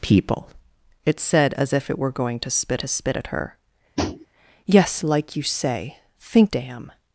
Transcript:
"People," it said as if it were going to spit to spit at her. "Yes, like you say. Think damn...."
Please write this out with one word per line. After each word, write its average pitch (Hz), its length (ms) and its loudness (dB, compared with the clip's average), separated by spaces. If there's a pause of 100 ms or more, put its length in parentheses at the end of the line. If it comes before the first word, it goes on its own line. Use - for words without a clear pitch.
"People," - 480 2 (560)
it 147 140 0
said 147 340 2
as 139 200 -2
if 139 160 -2
it - 80 -4
were 135 140 -4
going 120 280 -4
to 131 100 -10
spit - 320 -4
to 135 100 -8
spit - 300 -4
at - 120 -8
her. - 280 -6 (1120)
"Yes, 190 380 4
like 151 320 0
you 147 60 -2
say. 123 560 -6 (200)
Think - 340 4
damn...." 123 400 -8 (220)